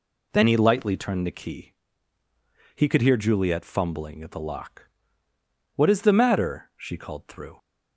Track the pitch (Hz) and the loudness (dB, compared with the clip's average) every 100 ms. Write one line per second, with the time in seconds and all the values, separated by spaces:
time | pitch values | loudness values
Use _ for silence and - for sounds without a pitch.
0 | _ _ _ - 117 113 110 117 104 95 | _ _ _ 2 4 4 4 4 -2 -4
1 | - 92 87 - 87 69 - _ _ _ | -4 -4 -4 -6 -12 -12 -16 _ _ _
2 | _ _ _ _ _ _ _ - 147 151 | _ _ _ _ _ _ _ -2 0 4
3 | 123 123 104 104 92 85 - - 87 80 | 4 2 2 0 0 -2 -4 -4 -4 -6
4 | 76 76 78 - 78 69 - - _ _ | -10 -12 -12 -8 -8 -8 -12 -20 _ _
5 | _ _ _ _ _ _ _ - 160 202 | _ _ _ _ _ _ _ 0 2 4
6 | 214 202 247 185 85 69 - _ - - | 4 4 4 2 -2 -6 -16 _ -12 -10
7 | - 76 - - 71 - _ _ _ | -10 -14 -14 -16 -16 -18 _ _ _